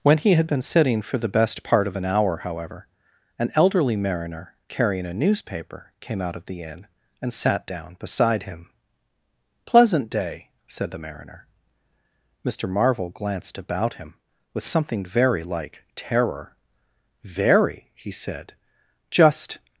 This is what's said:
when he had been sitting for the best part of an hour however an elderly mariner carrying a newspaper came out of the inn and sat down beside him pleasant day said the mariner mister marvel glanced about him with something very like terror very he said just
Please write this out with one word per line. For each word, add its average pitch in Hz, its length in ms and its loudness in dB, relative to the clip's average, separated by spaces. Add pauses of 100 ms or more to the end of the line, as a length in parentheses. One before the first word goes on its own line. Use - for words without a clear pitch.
when 151 140 6
he 202 140 4
had 160 160 4
been 131 160 0
sitting 131 380 2
for - 180 -4
the 110 100 -2
best 113 320 2
part 104 260 2
of 92 80 -6
an 92 100 -4
hour 95 320 0
however 85 500 -8 (500)
an 120 160 -2
elderly 160 420 2
mariner 85 600 -4 (120)
carrying 98 380 0
a 87 80 -6
newspaper 101 880 -4
came 101 220 -6
out 87 140 -4
of 85 100 -12
the 90 180 -10
inn 80 240 -14 (340)
and 123 100 -4
sat 104 360 0
down 85 320 -10
beside 113 440 0
him 85 280 -14 (920)
pleasant 196 440 6
day 87 400 -6 (180)
said - 220 -4
the 85 80 -8
mariner 78 480 -14 (1000)
mister 117 240 -2
marvel 101 420 2
glanced 101 500 -6
about 92 360 -4
him 80 200 -16 (400)
with 110 80 -2
something 123 420 0
very 104 380 2
like 82 400 -8 (120)
terror 107 600 -2 (680)
very 101 680 0
he - 180 -10
said - 420 -6 (580)
just - 480 4 (220)